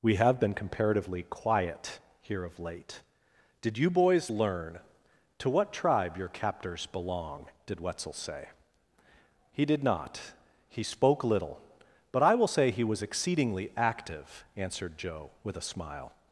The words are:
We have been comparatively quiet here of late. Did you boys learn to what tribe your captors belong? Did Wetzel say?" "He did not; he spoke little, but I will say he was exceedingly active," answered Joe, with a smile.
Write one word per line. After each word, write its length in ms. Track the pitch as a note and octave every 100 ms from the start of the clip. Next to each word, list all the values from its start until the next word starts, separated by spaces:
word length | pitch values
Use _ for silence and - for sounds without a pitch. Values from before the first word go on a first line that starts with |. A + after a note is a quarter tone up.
We 140 | A2+
have 240 | G2 A#2 B2+
been 140 | G#2
comparatively 680 | G2+ G2 - G#2+ G#2 F#2 F2+
quiet 760 | E2+ - A2 A2 F2+ D#2 - - _ _
here 220 | - G2+
of 160 | F2 -
late. 420 | E2+ F2 - - _ _ _ _ _ _
Did 160 | A#2 A2
you 140 | E3+
boys 400 | F3+ F3+ F3+ -
learn 500 | G#2+ G#2+ F2+ E2 E2 - _ _ _ _ _
to 120 | C3+
what 220 | D#3 G3+
tribe 440 | - F3+ A#2+ F2+ D#2+
your 120 | F2+
captors 580 | - G#2+ - F#2 E2+ -
belong? 600 | F#2+ F2+ F2+ D#2+ C#2+ - _ -
Did 140 | F#2
Wetzel 320 | F2 - D#2+
say?" 360 | - - C#2+ - - _ _ _ _ _ _ _ _ _
"He 140 | -
did 180 | D3 D3+
not; 380 | C3+ F2 C2 - - - _ _ _
he 160 | -
spoke 400 | A2 - C3 D3
little, 380 | A#2+ G#2 D#2+ C#2+ - _ - _ _
but 100 | B2+
I 120 | D#3
will 140 | A#3+
say 260 | A3 - C3
he 120 | A2
was 200 | A2+ G#2+
exceedingly 680 | G#2 - - F3 B2+ F#2+ G2+ -
active," 680 | A#2 - - D#2 - - - -
answered 400 | F#2+ - F2+ D#2
Joe, 320 | F2+ D#2 D2+ _
with 140 | G#2+ D#2
a 40 |
smile. 520 | - F#2+ D#2 C#2+ B1+ _ _